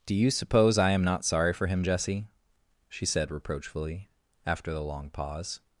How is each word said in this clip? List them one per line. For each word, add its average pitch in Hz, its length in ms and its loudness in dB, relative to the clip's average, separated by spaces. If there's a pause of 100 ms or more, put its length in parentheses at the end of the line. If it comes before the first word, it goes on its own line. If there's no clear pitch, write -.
Do - 80 -2
you 110 160 4
suppose 110 480 4
I 95 140 6
am 95 120 4
not 90 200 0
sorry 85 300 2
for 95 140 -2
him, 92 160 0
Jessie?" 98 440 -2 (640)
she - 160 -8
said 78 260 -2
reproachfully, 78 760 -8 (360)
after 82 280 -4
the 78 80 -4
long 73 280 -8
pause. 76 520 -8 (180)